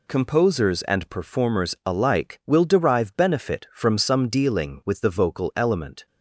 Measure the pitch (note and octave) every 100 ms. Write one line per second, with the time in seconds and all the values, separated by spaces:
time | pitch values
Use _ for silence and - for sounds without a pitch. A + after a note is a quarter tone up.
0 | - C#3 B2+ D#3 F#3+ C3+ G#2 F2 - F#2+
1 | F2 - - - A#2+ G#2 F2+ - - F2+
2 | C3 F#2+ C2+ - - D#3 E3+ G3 E3 A#2+
3 | A2 - F#3 D3 - D#2 - - A#2 G#2+
4 | - C3 B2 C3 C#3 G2 C#2+ C#2 - G2+
5 | G#2+ F#2 F2+ - F2+ - A#2+ F#2+ C#2+ -
6 | - _